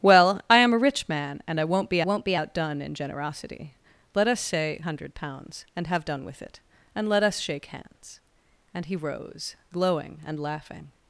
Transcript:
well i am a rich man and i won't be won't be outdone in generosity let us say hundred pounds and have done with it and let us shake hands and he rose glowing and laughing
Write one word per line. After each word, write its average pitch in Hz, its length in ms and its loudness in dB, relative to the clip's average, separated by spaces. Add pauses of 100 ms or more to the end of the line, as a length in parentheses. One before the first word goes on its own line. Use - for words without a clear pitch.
well 190 460 8
i 233 80 8
am 240 160 6
a 226 60 4
rich 269 280 2
man 143 400 -4
and 160 120 -2
i 156 40 0
won't 180 260 0
be 175 120 2
won't 196 240 0
be 185 120 0
outdone 156 480 -2
in 147 120 -8
generosity 143 800 -10 (400)
let 202 140 4
us 240 120 0
say 156 400 -2
hundred 156 340 -8
pounds - 520 -12 (100)
and 175 120 -4
have 170 180 -2
done 143 180 -6
with - 180 -14
it - 180 -16 (340)
and 214 160 -4
let 208 140 4
us 202 160 0
shake 143 260 -6
hands - 540 -18 (540)
and 175 120 -8
he 185 100 -6
rose - 600 -8 (160)
glowing 175 540 -2
and 151 140 -6
laughing 151 520 -10 (180)